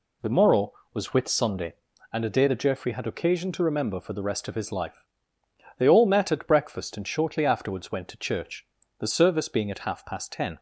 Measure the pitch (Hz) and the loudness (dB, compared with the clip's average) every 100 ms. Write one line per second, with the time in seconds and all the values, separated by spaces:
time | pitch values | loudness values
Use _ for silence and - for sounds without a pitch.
0 | _ _ 110 135 208 110 101 _ _ 113 | _ _ -2 4 6 6 2 _ _ -8
1 | - 131 - - 117 95 85 _ _ _ | 0 0 0 -2 0 -2 -6 _ _ _
2 | _ 113 113 131 135 123 143 135 123 117 | _ -4 0 2 4 4 0 0 -4 -4
3 | 113 - 170 180 180 - 170 151 127 92 | -6 -2 0 0 -2 -2 0 0 -2 -4
4 | - 101 98 98 - 110 104 98 82 _ | -6 -6 -4 -4 -6 -6 -6 -6 -6 _
5 | _ _ _ _ _ _ - _ 131 185 | _ _ _ _ _ _ -20 _ 6 6
6 | 220 196 190 151 - 151 - - - - | 6 2 2 -4 2 2 2 -12 -10 -8
7 | 101 - 156 - 147 123 - 95 - 95 | -4 -2 -2 0 0 0 -2 -6 -6 -8
8 | 92 - - 101 - - _ _ _ _ | -8 -10 -4 -4 -4 -14 _ _ _ _
9 | 107 - 175 156 - 113 104 98 104 87 | -6 4 4 4 -2 -2 -2 -6 -6 -8
10 | - 95 - - 98 78 | -8 -10 -10 -6 -6 -4